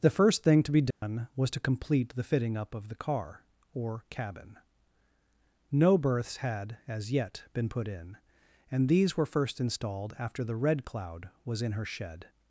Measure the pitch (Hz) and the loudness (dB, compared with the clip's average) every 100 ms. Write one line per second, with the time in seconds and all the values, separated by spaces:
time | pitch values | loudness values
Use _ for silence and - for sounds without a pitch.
0 | 156 - 208 - 160 156 147 151 127 - | 6 6 4 6 6 6 6 2 2 -2
1 | 107 113 117 131 131 - - 127 - 147 | -6 -4 -6 -2 -2 0 0 0 2 0
2 | 120 123 - 147 117 110 107 113 104 110 | 0 -6 0 0 0 -4 -6 -10 -10 -10
3 | - 139 78 - _ _ _ 127 117 110 | -4 -4 -4 -14 _ _ _ -8 -6 -8
4 | _ - 107 92 - 104 _ _ _ _ | _ -8 -8 -10 -18 -20 _ _ _ _
5 | _ _ _ _ _ _ _ 139 170 190 | _ _ _ _ _ _ _ 4 6 6
6 | 139 120 117 - 127 107 104 113 - 110 | 4 0 -4 -6 -6 -6 -8 -12 -10 -8
7 | 107 135 101 - - 120 113 123 113 92 | -2 -2 -4 -10 -10 -4 -4 -4 -6 -10
8 | 85 101 _ _ _ _ _ 131 131 175 | -14 -18 _ _ _ _ _ 0 4 4
9 | 190 - 147 151 135 - 123 - 110 98 | 4 0 0 0 -2 -2 -4 -2 -6 -6
10 | 104 - 117 - 113 113 143 156 - 117 | -8 -8 -8 -6 -4 0 0 0 -4 -8
11 | 87 82 92 _ - 110 117 104 107 - | -8 -10 -16 _ -6 -4 -2 -4 -6 -8
12 | 90 80 - _ _ | -10 -12 -18 _ _